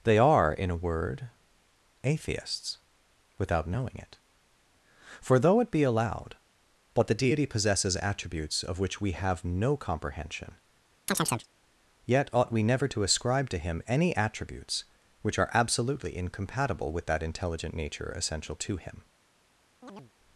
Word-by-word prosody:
They 110 -2 +6
are, 130 - +8
in 90 +3 -2
a - - -2
word, 85 - -4 0.7
Atheists, 150 +5 -2 0.6
without 80 -2 0
knowing 115 +7 -4
it. - - -16 1.0
For 130 - +6
though 180 - +7
it 245 - +1
be 155 -2 +4
allowed, 115 -4 0 0.6
but - - +4
the - - +4
Deity 130 +5 +3
possesses 100 -5 +2
attributes 85 -6 -3
of 90 +1 -6
which 95 -1 -2
we 100 -1 -1
have 90 0 -3
no 105 +12 +1
comprehension, - - -7 1.5
yet 135 +4 +3
ought 120 0 +3
we 110 -1 +2
never 130 +5 +3
to 105 -3 -2
ascribe 125 +6 +3
to 90 - -2
him 85 0 -5
any 160 +9 +3
attributes 105 +1 -3 0.4
which - - -1
are - - +3
absolutely 120 +1 +1
incompatible 95 - -3
with 85 - -5
that 80 +1 0
intelligent 80 0 -5
nature 80 -3 -6
essential 80 -1 -4
to - - -4
him. - - -15
105 Hz, 135 wpm, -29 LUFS, 90-130 Hz, 1.5 s, are